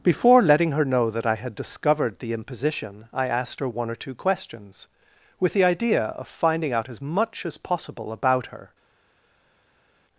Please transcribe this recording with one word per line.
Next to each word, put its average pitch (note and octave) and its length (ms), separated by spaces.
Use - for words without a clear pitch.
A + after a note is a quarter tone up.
Before B3 380
letting D#3+ 300
her D3 140
know B2 260
that A2+ 160
I A2 80
had A2 180
discovered D3 640
the A2+ 140
imposition A2+ 800
I C3 140
asked B2 340
her C3+ 80
one A#2 220
or A#2 60
two - 180
questions, A2+ 760
with F3+ 100
the F#3+ 140
idea F3 500
of - 100
finding D#3+ 460
out A2+ 160
as A2+ 140
much F3+ 420
as D#3+ 140
possible A2+ 520
about C3 360
her. G#2+ 240